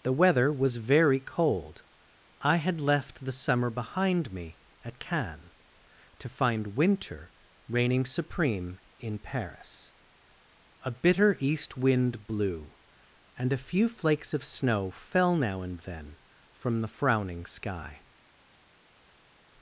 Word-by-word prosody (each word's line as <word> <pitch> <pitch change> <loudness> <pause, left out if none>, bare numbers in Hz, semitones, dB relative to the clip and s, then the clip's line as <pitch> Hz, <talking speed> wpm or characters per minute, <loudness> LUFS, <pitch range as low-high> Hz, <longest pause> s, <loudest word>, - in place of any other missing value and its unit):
The 130 - +1
weather 150 -4 +5
was 135 -4 +1
very 135 +4 +5
cold; 130 - -2 0.5
I 145 +3 +4
had 170 0 -1
left 140 -2 0
the 130 - -3
summer 125 -1 +2
behind 170 - -1
me 85 -3 -10 0.2
at - - -12
Cannes, - - -5 0.7
to - - -8
find 110 -3 -1
winter 190 +6 0 0.4
reigning 125 +2 +2
supreme 125 - -2 0.2
in 110 -3 -6
Paris. - - -9 0.9
A 130 - -2
bitter 180 - +5
east 150 +2 -1
wind 125 -4 +2
blew, 95 -8 -4 0.6
and 125 +2 -1
a 135 -1 -2
few 215 +6 +2
flakes 155 -9 0
of 145 - -1
snow 110 -10 0
fell 180 - +1
now 100 - -1
and 90 -2 -9
then 80 -5 -12 0.4
from 115 -3 -2
the 110 - -3
frowning 105 -10 -1
sky. - - -8
130 Hz, 120 wpm, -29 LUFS, 105-150 Hz, 0.9 s, weather